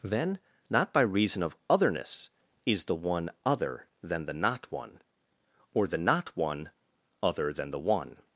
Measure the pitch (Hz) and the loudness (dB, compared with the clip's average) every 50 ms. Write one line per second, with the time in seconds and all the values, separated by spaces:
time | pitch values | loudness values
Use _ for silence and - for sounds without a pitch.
0 | - 95 104 113 156 185 196 - _ _ _ _ _ _ 110 120 - - - 151 | -2 -2 -2 -2 0 -2 -4 -6 _ _ _ _ _ _ 2 2 2 4 4 4
1 | 127 104 92 101 107 98 - 98 87 80 - _ _ - 175 196 196 127 85 67 | 4 4 4 4 2 4 2 0 -2 -2 -4 _ _ 2 4 4 4 2 2 0
2 | - - - - - - _ _ _ _ _ _ _ - 107 92 - - 87 82 | -6 -6 -10 -10 -10 -16 _ _ _ _ _ _ _ 0 0 0 0 -2 -4 -2
3 | 82 87 87 85 82 85 - _ _ 131 143 131 78 69 64 60 - _ _ _ | 0 -2 -2 -2 -4 -6 -10 _ _ 0 0 0 -2 -4 -4 -10 -14 _ _ _
4 | - 82 85 82 78 73 73 76 92 113 127 - - _ - 69 60 - - - | -6 -6 -4 -4 -4 -6 -4 0 0 0 -2 -2 -10 _ -10 -10 -10 -12 -18 -20
5 | _ _ _ _ _ _ _ _ _ _ _ _ _ _ _ 113 101 87 87 82 | _ _ _ _ _ _ _ _ _ _ _ _ _ _ _ 0 2 2 0 0
6 | 85 101 151 175 - - _ 87 82 76 73 73 78 - _ _ _ _ _ _ | 2 2 2 2 -2 -6 _ -2 -2 -2 -2 -6 -8 -12 _ _ _ _ _ _
7 | _ _ _ _ - 92 82 - 76 73 73 73 71 71 69 69 76 95 107 92 | _ _ _ _ 0 0 0 2 -2 -2 -2 -4 -6 -6 -6 -4 0 0 0 0
8 | 69 64 - - _ _ _ | -2 -8 -14 -20 _ _ _